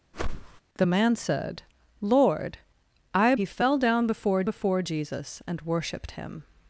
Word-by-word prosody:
The 185 - +4
man 215 +6 +3
said, - - -4 0.4
"Lord, 250 +7 +3 0.5
I 225 +8 +5
he 200 - 0
fell 250 - +1
down 235 -2 +3
before 205 -4 0
before 195 -3 -1
Jesus, 150 -5 -6
and 170 -2 -6
worshipped 165 -1 -4
him. - - -12
200 Hz, 125 wpm, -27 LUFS, 175-230 Hz, 0.5 s, I